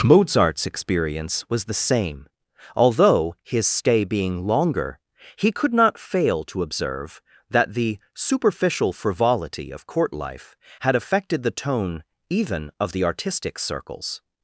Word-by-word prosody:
Mozart's 190 -4 +6
experience 80 -1 -2
was 115 -4 -1
the 110 -3 -1
same; 90 - 0 0.5
although, 110 -8 +5
his 115 -6 0
stay 110 +1 +3
being 95 -2 -3
longer, 155 +9 0 0.4
he 215 +2 +2
could 265 +2 -1
not 225 -1 +5
fail 175 - 0
to 95 - -4
observe 75 -2 -6 0.3
that - - +3
the 115 -4 -1 0.2
superficial 215 - +1
frivolity 115 +4 -1
of - - -13
court - - -1
life 70 -4 -10 0.2
had 130 -1 +2
affected 185 +2 -1
the 120 - -2
tone 100 - -3 0.3
even 170 - -2
of - - -2
the 95 -1 -1
artistic 85 -2 -3
circles. - - -6
110 Hz, 135 wpm, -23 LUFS, -, 0.5 s, Mozart's